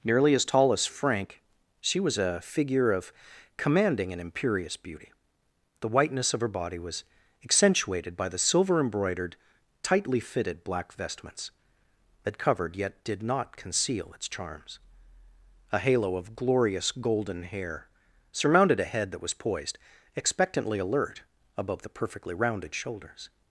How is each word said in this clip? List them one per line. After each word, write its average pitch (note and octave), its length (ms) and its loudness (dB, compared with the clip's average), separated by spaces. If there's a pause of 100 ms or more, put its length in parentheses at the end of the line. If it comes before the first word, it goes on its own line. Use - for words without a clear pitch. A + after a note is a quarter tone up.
Nearly C3 300 6
as B2+ 120 4
tall C3 280 6
as - 120 0
Frank, G#2+ 560 -4 (380)
she - 200 -2
was F3 180 0
a F2+ 240 0
figure C3 500 0
of F#2 200 -2 (460)
commanding C#3+ 540 2
and F2 100 -8
imperious F2+ 560 -4
beauty. - 340 -16 (680)
The A2+ 60 -4
whiteness C3 460 2
of A#2 80 -2
her A#2 60 0
body F2+ 320 -6
was E2+ 240 -10 (400)
accentuated F#2 720 4
by F#2 140 -4
the F2+ 80 -6
silver F3 420 4
embroidered F#2+ 560 0 (480)
tightly F#3 360 2
fitted F#2+ 440 -4
black F2+ 300 -6
vestments - 580 -10 (720)
that G#2+ 140 -6
covered F2+ 380 0
yet G2 280 -8
did G#2 200 -6
not A#2+ 340 -6
conceal - 560 -4
its - 140 -12
charms. D#2 520 -12 (920)
A G2+ 80 0
halo G#2 380 2
of G2 180 -10
glorious A#2+ 560 2
golden G#2+ 520 -2
hair F2 440 -10 (440)
surmounted D#3+ 480 6
a F#2 60 0
head G2+ 260 -2
that - 100 -8
was - 120 -6
poised E2+ 460 -4 (360)
expectantly A2+ 640 0
alert G2 460 -2 (340)
above F#2 240 -6
the - 80 -12
perfectly - 460 -6
rounded G2+ 400 -2
shoulders. - 540 -10 (220)